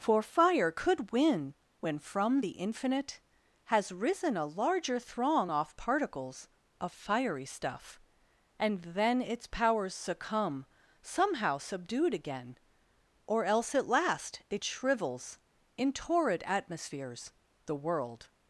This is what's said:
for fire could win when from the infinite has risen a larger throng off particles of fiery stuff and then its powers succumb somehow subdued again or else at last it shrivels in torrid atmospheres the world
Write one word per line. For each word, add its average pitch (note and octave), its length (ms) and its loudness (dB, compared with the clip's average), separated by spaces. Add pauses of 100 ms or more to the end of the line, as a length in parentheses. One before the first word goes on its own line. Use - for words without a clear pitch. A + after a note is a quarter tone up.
for G#3+ 220 4
fire D#4+ 480 4
could D4 400 0
win A3+ 420 4 (260)
when D#3 200 -2
from A3+ 420 2
the G#3 120 0
infinite C4 680 -2 (460)
has A3 260 2
risen B3 460 0
a D3+ 100 0
larger B3 540 0
throng A#3+ 500 0
off D#3 260 -2
particles A3 760 -4 (320)
of F3 100 -4
fiery G3+ 540 -2
stuff - 520 -8 (640)
and G3+ 220 0
then G#3+ 400 2
its A#3 260 -6
powers A3 460 2
succumb F3 720 -4 (360)
somehow A3 580 0
subdued A#3 540 -2
again C3 440 -8 (680)
or G#3+ 200 2
else A3 280 2
at C4 140 2
last A#3+ 640 0
it - 160 -4
shrivels G3 760 -2 (380)
in C4+ 160 0
torrid C#4+ 500 2
atmospheres D3+ 880 -6 (340)
the D#3 100 -2
world C#3+ 520 -4 (220)